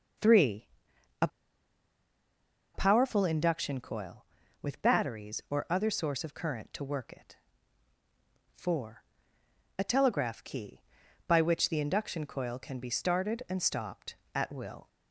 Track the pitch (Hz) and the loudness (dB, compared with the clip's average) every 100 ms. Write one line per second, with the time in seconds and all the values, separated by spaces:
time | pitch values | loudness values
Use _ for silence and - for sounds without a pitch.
0 | _ _ 214 226 131 104 _ _ _ _ | _ _ 6 8 6 0 _ _ _ _
1 | _ _ 160 _ _ _ _ _ _ _ | _ _ -2 _ _ _ _ _ _ _
2 | _ _ _ _ _ _ _ - 190 220 | _ _ _ _ _ _ _ 0 4 6
3 | 262 208 185 160 165 160 - 135 - 110 | 4 2 2 2 2 0 -4 -6 -4 -8
4 | 90 107 _ _ _ _ - - 240 254 | -8 -12 _ _ _ _ -8 0 2 2
5 | 160 110 104 107 _ 143 - 185 214 - | 0 -6 -10 -12 _ -6 -2 -2 0 -2
6 | 151 135 151 - 165 120 - - 139 139 | -4 -4 -8 -6 -6 -4 -8 -10 -6 -6
7 | - - _ - _ _ _ _ _ _ | -6 -20 _ -20 _ _ _ _ _ _
8 | _ _ _ _ _ _ - 160 110 107 | _ _ _ _ _ _ -2 -2 -4 -14
9 | _ _ _ _ _ _ _ - 196 254 | _ _ _ _ _ _ _ -6 -2 2
10 | 269 156 120 110 - 127 104 - _ _ | 4 2 -2 -4 -8 -6 -8 -14 _ _
11 | _ _ - 165 160 170 - 156 147 190 | _ _ 2 2 4 2 0 0 0 -2
12 | - 165 151 - 123 127 - 127 123 - | -2 -6 -6 -4 -4 -6 -6 -8 -6 -4
13 | 180 180 190 226 - 185 - 127 107 98 | 0 0 -2 -6 -4 -2 -2 -2 -6 -10
14 | - - _ 135 - 139 101 113 - _ | -16 -18 _ -4 -4 -6 -8 -10 -18 _
15 | _ | _